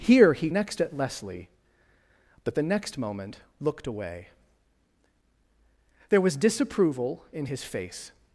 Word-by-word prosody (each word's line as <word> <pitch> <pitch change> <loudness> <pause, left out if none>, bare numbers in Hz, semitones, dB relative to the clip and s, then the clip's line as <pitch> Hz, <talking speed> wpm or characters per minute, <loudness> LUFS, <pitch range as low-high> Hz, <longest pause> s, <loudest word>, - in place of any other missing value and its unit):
Here 235 -9 +10
he 155 +5 -2
next 200 0 -1
at 155 -4 -3
Leslie, 95 -9 -6 0.9
but - - -4
the 150 - +2
next 205 -1 -2
moment 105 -4 -7 0.2
looked 150 0 -3
away. 100 -7 -9 1.8
There 205 - +7
was 185 -4 +2
disapproval 180 - +1
in 150 -3 -6
his 135 -2 -6
face. 90 -1 -9
145 Hz, 120 wpm, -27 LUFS, -, 1.8 s, Here